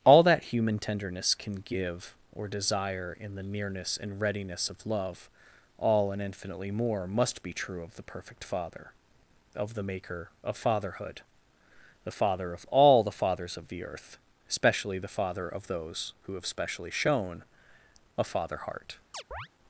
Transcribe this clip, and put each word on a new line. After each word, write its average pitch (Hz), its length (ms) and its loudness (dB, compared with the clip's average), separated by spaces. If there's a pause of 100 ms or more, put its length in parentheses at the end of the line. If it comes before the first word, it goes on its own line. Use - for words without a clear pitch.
All 151 200 12
that 170 220 6
human 113 340 2
tenderness 98 560 -2
can 98 280 -8
give 90 500 -4 (180)
or 104 160 -8
desire 95 720 -4
in 101 160 -10
the 98 60 -8
nearness 98 600 -6
and 101 180 -8
readiness 101 500 -2
of - 160 -12
love, 98 400 -4 (520)
all 104 340 4
and 101 100 -4
infinitely 98 500 -6
more 107 340 0
must 110 360 0
be 90 100 -8
true 90 300 -6
of 82 140 -14
the - 60 -14
perfect - 420 -14
Father - 440 -6 (680)
of 110 180 -4
the 104 100 -4
maker 92 500 -6 (140)
of 110 120 -2
fatherhood, 104 640 -2 (840)
the 107 60 -4
Father 92 440 0
of 87 200 -12
all 135 320 10
the 98 80 0
fathers 90 440 -2
of 85 120 -12
the 90 160 -8
earth, - 320 -12 (340)
especially 104 480 2
the 95 100 -6
Father 92 400 -2
of 101 200 -8
those 82 440 -4 (140)
who 98 80 -8
have 90 120 -8
specially - 440 -6
shown 95 540 -2 (720)
a 107 60 0
father 82 400 -4
heart.' - 320 -10 (720)